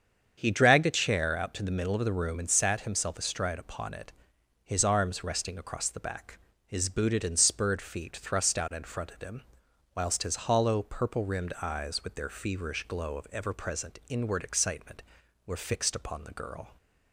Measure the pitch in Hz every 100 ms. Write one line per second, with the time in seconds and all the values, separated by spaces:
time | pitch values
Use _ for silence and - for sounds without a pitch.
0 | _ _ _ - 117 104 123 143 160 -
1 | - 95 80 82 92 - 98 92 90 104
2 | 117 92 85 85 85 - 101 104 - 95
3 | - - - - 90 82 - - 107 104
4 | - - _ _ _ _ _ 98 101 104
5 | 92 95 95 90 - 87 - - - -
6 | - - - - _ _ _ 98 92 107
7 | 110 110 90 85 - - 101 95 - 87
8 | 82 - - 95 - - 82 82 - -
9 | 82 - 92 120 - - _ _ _ -
10 | 87 - 90 - - 117 117 107 - -
11 | 120 120 98 95 90 - 85 76 73 -
12 | - - 69 - 107 95 82 73 - 90
13 | 80 71 - 110 101 95 - 80 85 -
14 | - 120 117 92 - - 98 80 - -
15 | - - _ _ - 90 - 92 - -
16 | - 78 73 - - - - - _ _
17 | _